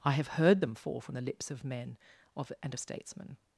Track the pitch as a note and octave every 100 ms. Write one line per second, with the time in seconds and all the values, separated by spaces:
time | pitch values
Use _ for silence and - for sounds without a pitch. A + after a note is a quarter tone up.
0 | C#3+ C#3 D3 - E3 F#3+ C#3+ A2 C#3+ A#2+
1 | - C3 B2 - - C3+ C3+ B2 B2 A#2+
2 | - - _ - A2 - C3+ C3 - -
3 | - - - - _